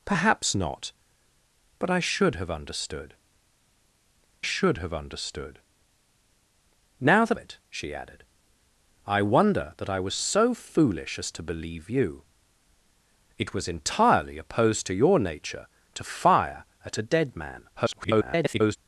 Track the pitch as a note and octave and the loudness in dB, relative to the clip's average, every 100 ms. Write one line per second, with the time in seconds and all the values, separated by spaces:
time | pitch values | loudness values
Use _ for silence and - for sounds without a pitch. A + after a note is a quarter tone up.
0 | - F#3+ G#3 - - G2+ E2 - - _ | -2 2 2 2 0 -2 -2 -6 -12 _
1 | _ _ _ _ _ _ _ _ F#3 F3+ | _ _ _ _ _ _ _ _ -2 0
2 | E3+ - F#3+ - F2 D#2 D2 - - D2 | 0 2 2 2 -6 -6 -6 -10 -8 -10
3 | C#2+ _ _ _ _ _ _ _ _ _ | -12 _ _ _ _ _ _ _ _ _
4 | _ _ _ _ - - F#3 G#2 E2 D#2+ | _ _ _ _ -8 0 0 0 -4 -6
5 | C#2+ - - - C#2+ - _ _ _ _ | -8 -10 -10 -10 -12 -16 _ _ _ _
6 | _ _ _ _ _ _ _ _ _ _ | _ _ _ _ _ _ _ _ _ _
7 | C3 G3+ A#3 - - - _ - D#2 C#2+ | 4 6 4 -2 -6 -20 _ -10 -8 -10
8 | B1+ - - _ _ _ _ _ _ _ | -12 -20 -20 _ _ _ _ _ _ _
9 | - G2+ G#2 C3 G#3 D#3+ C#2+ - G2+ F#2+ | -2 2 4 6 6 2 -4 -8 -4 -4
10 | F#2 - - G3 A#3+ A#3 - - C#3+ D#2+ | -4 -4 -2 2 2 0 -2 2 2 2
11 | C2+ - - - E2 E2 E2 E2 D#2 C3 | -6 -8 -10 -10 -8 -8 -8 -10 -4 0
12 | G2 C#2 _ _ _ _ _ _ _ _ | 0 -4 _ _ _ _ _ _ _ _
13 | _ _ _ - G#2+ G2+ F2 E2 - - | _ _ _ -8 -6 -4 -6 -6 -4 2
14 | A#3 A2+ C#2+ D2+ - - A2+ G#2+ - F#2 | 4 4 0 -12 -6 2 2 2 -4 2
15 | D3+ F#3+ F#2 D2+ - - - _ _ - | 4 4 2 -4 -10 -12 -16 _ _ -14
16 | - - E3+ E3 F2 D2 - _ - - | -12 2 4 4 2 -8 -20 _ -8 -8
17 | A2 E3 D3 E2+ D2 B1 - - A#2 - | 0 0 0 -6 -12 -12 -20 -4 -4 -2
18 | - A2 - E3+ - - G#2+ - | 2 2 2 -2 0 2 0 0